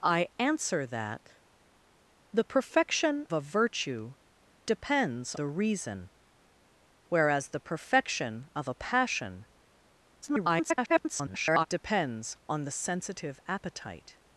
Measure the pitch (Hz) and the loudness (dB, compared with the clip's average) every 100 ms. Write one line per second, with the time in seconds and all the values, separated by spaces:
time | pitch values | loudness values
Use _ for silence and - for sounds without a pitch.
0 | - 170 170 - 254 311 - 170 131 120 | 4 2 2 0 0 0 0 -2 -2 -4
1 | 107 113 - - _ _ _ _ _ _ | -4 -6 -12 -20 _ _ _ _ _ _
2 | _ _ _ 220 - 269 - 330 330 - | _ _ _ -2 2 2 4 2 4 2
3 | 320 285 294 160 143 202 233 - - 120 | 2 0 -2 -4 0 2 2 0 -4 -6
4 | 113 - _ _ _ _ - 220 - 285 | -8 -14 _ _ _ _ -2 -2 2 2
5 | 196 120 123 - 147 156 214 202 - 98 | 2 -2 -6 -4 -4 0 0 0 -4 -8
6 | 87 _ _ _ _ _ _ _ _ _ | -10 _ _ _ _ _ _ _ _ _
7 | _ 170 151 143 - 147 - 160 - 262 | _ 4 4 2 -2 -8 -6 -8 4 2
8 | - - 127 110 135 147 131 123 - 247 | 4 -4 -4 -6 -8 -6 -6 -6 0 2
9 | 254 - 107 92 104 _ _ _ _ _ | 2 -2 -6 -10 -16 _ _ _ _ _
10 | _ _ - 285 175 170 320 330 240 330 | _ _ -2 0 4 2 2 0 4 2
11 | 311 - 143 - - 165 160 175 - 208 | 2 -4 -6 -2 4 4 4 -2 2 2
12 | 143 113 110 - - 151 139 - - 180 | 2 -2 -8 -12 -6 -4 -4 -4 -4 -4
13 | - 185 151 135 - 190 175 - 107 82 | -4 -8 -8 -8 -6 -6 -6 -10 -12 -14
14 | - - _ | -18 -20 _